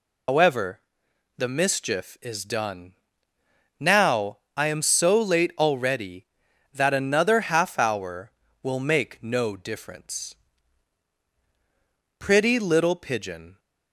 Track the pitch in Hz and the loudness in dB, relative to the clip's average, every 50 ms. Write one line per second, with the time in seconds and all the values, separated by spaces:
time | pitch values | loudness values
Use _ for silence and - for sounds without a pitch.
0 | _ _ _ _ _ - 131 151 175 180 127 120 98 90 92 _ _ _ _ _ | _ _ _ _ _ 0 4 6 4 4 4 0 -6 -6 -8 _ _ _ _ _
1 | _ _ _ _ _ _ _ - 127 123 127 147 180 196 - - - - 107 92 | _ _ _ _ _ _ _ -6 -6 -4 -2 -2 0 0 -2 -4 -4 -4 -4 -4
2 | - - - _ - 120 110 101 98 101 117 110 107 104 95 90 87 92 92 _ | -6 -10 -20 _ -12 -12 -10 -10 -8 -6 -4 -4 -4 -6 -8 -10 -16 -20 _ _
3 | _ _ _ _ _ _ _ _ _ _ _ _ _ _ _ _ 139 170 196 214 | _ _ _ _ _ _ _ _ _ _ _ _ _ _ _ _ 0 2 4 4
4 | 196 160 127 107 101 101 - _ _ _ _ 143 147 156 151 156 151 - - - | 4 4 2 0 -2 -4 -8 _ _ _ _ -2 -2 0 0 -2 0 0 0 2
5 | 175 175 202 226 226 196 175 170 175 170 - - 151 156 143 123 123 127 135 117 | 4 4 4 2 2 2 2 2 2 0 0 0 2 2 2 0 -2 -2 -2 -4
6 | 104 92 90 92 _ _ _ _ _ _ _ _ _ _ _ 135 135 139 139 135 | -6 -10 -12 -16 _ _ _ _ _ _ _ _ _ _ _ 0 0 2 2 0
7 | 135 135 143 151 175 190 226 226 185 - 165 160 180 - - - 120 110 107 101 | -2 0 0 2 4 4 2 2 2 2 2 0 0 0 0 0 0 0 0 -2
8 | 95 90 87 90 95 - _ _ _ _ _ _ - 135 131 131 131 143 160 147 | -6 -8 -10 -12 -14 -16 _ _ _ _ _ _ -6 -6 -4 -4 -2 0 0 0
9 | 110 - - _ - 113 120 123 120 110 101 92 _ - 107 - - - 90 87 | 0 -4 -10 _ -10 -4 -4 -2 -2 -4 -6 -8 _ -10 -10 -10 -12 -18 -20 -20
10 | - - - - - - - _ _ _ _ _ _ _ _ _ _ _ _ _ | -16 -14 -12 -12 -12 -14 -18 _ _ _ _ _ _ _ _ _ _ _ _ _
11 | _ _ _ _ _ _ _ _ _ _ _ _ _ _ _ _ _ _ _ _ | _ _ _ _ _ _ _ _ _ _ _ _ _ _ _ _ _ _ _ _
12 | _ _ _ _ - - 202 208 202 233 247 247 214 175 160 165 165 170 180 175 | _ _ _ _ 0 4 4 4 6 4 0 0 0 2 2 4 4 2 -2 -2
13 | - - 131 107 - 92 85 82 82 85 92 _ _ _ _ _ _ _ | -4 -6 -6 -6 -6 -10 -12 -14 -16 -20 -20 _ _ _ _ _ _ _